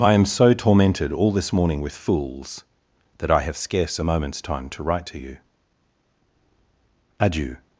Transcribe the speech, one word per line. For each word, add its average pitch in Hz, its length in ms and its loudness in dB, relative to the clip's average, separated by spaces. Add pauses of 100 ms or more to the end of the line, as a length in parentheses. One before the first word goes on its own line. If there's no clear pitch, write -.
I 104 120 4
am 101 120 6
so 123 300 4
tormented 98 580 2
all 98 180 0
this 98 220 -2
morning 85 260 0
with 71 140 -8
fools, 69 680 -6 (560)
that 78 100 -6
I 78 120 4
have 80 140 -8
scarce - 440 -4
a 85 40 -2
moment's 80 400 -2
time 67 280 -8
to 76 140 -14
write 85 260 -4
to 80 120 -14
you. 67 200 -14 (1800)
Adieu. 78 380 -2 (240)